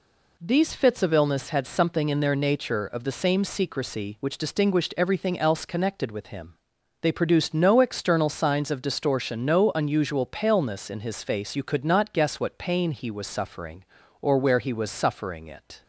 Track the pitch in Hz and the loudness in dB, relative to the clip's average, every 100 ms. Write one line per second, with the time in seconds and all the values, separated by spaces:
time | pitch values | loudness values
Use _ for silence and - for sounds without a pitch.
0 | _ _ _ _ 170 269 320 - 254 247 | _ _ _ _ 0 2 2 4 2 4
1 | 175 156 147 139 - 147 127 - 170 160 | 2 4 4 0 0 -4 -2 0 2 2
2 | 151 143 143 139 143 143 - 110 101 120 | 0 0 0 2 0 0 0 -2 -2 -6
3 | 127 - 180 185 196 - 180 - 123 113 | -6 -2 0 2 0 -2 -2 -2 -6 -6
4 | 101 104 139 - 156 - 202 180 - - | -8 -6 -6 -4 -6 2 2 2 -2 -2
5 | 180 196 185 180 156 160 - 170 190 - | 0 0 -2 0 0 0 -4 -2 -2 -2
6 | 120 104 - 98 82 _ _ _ _ _ | -6 -6 -10 -14 -14 _ _ _ _ _
7 | 165 156 165 165 - 156 180 233 254 - | -2 0 2 4 2 2 6 6 4 0
8 | - 165 151 - 151 143 147 139 139 - | 0 2 2 0 0 0 -2 -2 -2 -2
9 | 151 131 - 117 131 170 208 160 147 151 | 0 0 -2 -4 2 4 4 2 0 0
10 | 143 143 123 - 220 208 131 98 - 104 | 2 0 -2 -2 2 2 2 -4 -8 -8
11 | 117 - - 104 101 143 - 139 147 185 | -6 -8 -4 -4 -4 -6 -4 -2 2 2
12 | 214 - 151 - 117 _ - 180 175 139 | 2 0 0 0 -6 _ -2 0 0 -2
13 | 120 101 98 - 98 - 82 85 - _ | -6 -6 -6 -6 -6 -8 -10 -12 -20 _
14 | _ _ 143 135 135 127 123 110 107 - | _ _ 0 2 4 2 0 -4 -4 -2
15 | 131 - 98 82 80 71 _ - | -2 -2 -8 -8 -12 -16 _ -20